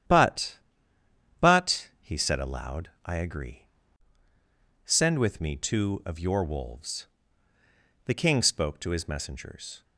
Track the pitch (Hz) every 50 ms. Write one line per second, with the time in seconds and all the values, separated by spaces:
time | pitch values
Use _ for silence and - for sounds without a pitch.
0 | _ _ 175 165 139 - - - - - - _ _ _ _ _ _ _ _ _
1 | _ _ _ _ _ _ _ _ - 170 180 180 180 - - - - - _ _
2 | _ - 82 73 - - 76 65 69 67 67 60 62 64 69 78 85 - _ _
3 | _ - 87 82 85 85 71 78 65 60 65 - _ _ _ _ _ _ _ _
4 | _ _ _ _ _ _ _ _ _ _ _ _ _ _ _ _ _ - - -
5 | 160 165 165 143 120 104 - - 82 76 73 67 - - 117 107 101 101 98 -
6 | - - 85 80 87 90 95 101 90 76 76 71 64 58 62 - - - - -
7 | - _ _ _ _ _ _ _ _ _ _ _ _ _ _ _ _ _ _ _
8 | _ - 123 - - 170 151 123 - - - - 82 76 76 - - 85 87 82
9 | - - 78 71 - - 69 - - - - - - - - - _ _ _